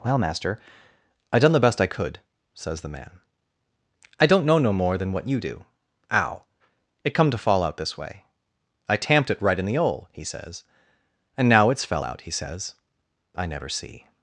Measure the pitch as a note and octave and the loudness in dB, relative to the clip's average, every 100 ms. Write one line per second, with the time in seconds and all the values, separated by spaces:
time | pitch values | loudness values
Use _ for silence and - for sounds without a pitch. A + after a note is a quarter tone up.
0 | A#2+ C3+ E2 - F2+ G#2+ - - _ _ | 0 0 0 -2 -4 -6 -12 -20 _ _
1 | _ _ _ A#2 D3 D#3+ A#2+ - F#2+ - | _ _ _ 4 4 6 2 2 -2 -2
2 | E2 - _ _ _ - - D#2+ D#2 D2 | -6 -8 _ _ _ -12 -10 -8 -10 -12
3 | - F2+ _ _ _ _ _ _ _ _ | -16 -20 _ _ _ _ _ _ _ _
4 | _ _ D#3 F#3+ D3+ D#3+ A#2+ F#2+ F2+ F#2 | _ _ 4 4 4 2 2 2 0 0
5 | F#2+ F#2 A2+ C3+ E2 A#1 - _ _ _ | -2 -6 -4 -4 -4 -10 -18 _ _ _
6 | _ G#2+ D#2+ - _ _ _ _ _ _ | _ -2 -2 -8 _ _ _ _ _ _
7 | C#3+ - D#3 A2+ - G2 F2+ - D#2 - | -4 2 2 2 2 2 2 -4 -10 -10
8 | C#2+ - _ _ _ _ _ _ - G#2+ | -14 -16 _ _ _ _ _ _ -4 -2
9 | - D3+ C3+ G#2+ G2 F#2 F#2+ C3 D#3 D2 | 2 2 2 0 0 0 -2 -2 -2 -4
10 | F2 - D#2 - - F2+ _ _ _ _ | -12 -14 -14 -12 -14 -18 _ _ _ _
11 | _ _ _ - B2 A2 G#2+ C3+ - D#2+ | _ _ _ 0 6 6 6 2 -4 -4
12 | B1 B1 - - - E2+ - _ _ _ | -6 -10 -12 -10 -10 -10 -12 _ _ _
13 | _ _ _ - F2 C#2+ C2+ - - - | _ _ _ -6 -6 -6 -8 -10 -10 -20
14 | _ _ | _ _